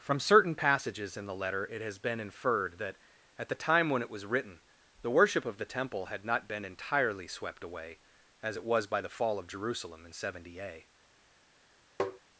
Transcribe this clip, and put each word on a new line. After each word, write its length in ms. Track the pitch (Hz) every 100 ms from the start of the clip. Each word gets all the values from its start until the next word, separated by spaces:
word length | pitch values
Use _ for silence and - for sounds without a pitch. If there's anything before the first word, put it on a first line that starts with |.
From 180 | - 139
certain 360 | - 208 185
passages 600 | 156 147 135 120 107 101
in 100 | 110
the 160 | 101 95
Letter 280 | 95 98 101
it 100 | 110
has 160 | 110 101
been 200 | 123 113
inferred 600 | 104 - 131 110 90 85
that, 180 | 101 - - - _ -
at 120 | -
the 120 | 131
time 300 | - 165 165
when 100 | 127
it 80 | 117
was 160 | 107
written, 380 | 101 127 107 87 _ _ _ -
the 80 | 117
worship 340 | 135 202 170
of 120 | 127 101
the 80 |
Temple 420 | 107 127 131 101 90
had 180 | 104
not 220 | 107 120 -
been 180 | 107
entirely 600 | 98 90 - 143 120 98 85
swept 360 | - 95 -
away, 360 | 90 85 82 80 _ _ _ _
as 140 | 110
it 80 | 101
was 240 | 110 117 101
by 120 | 104
the 140 | 95
fall 240 | - 117 101
of 80 |
Jerusalem 580 | 87 95 110 120 87 82
in 100 | 85
seventy 460 | - 101 90 87 87
A. 280 | 98 82 - _ _ _ _ _ _ _ _ _ _ - - - _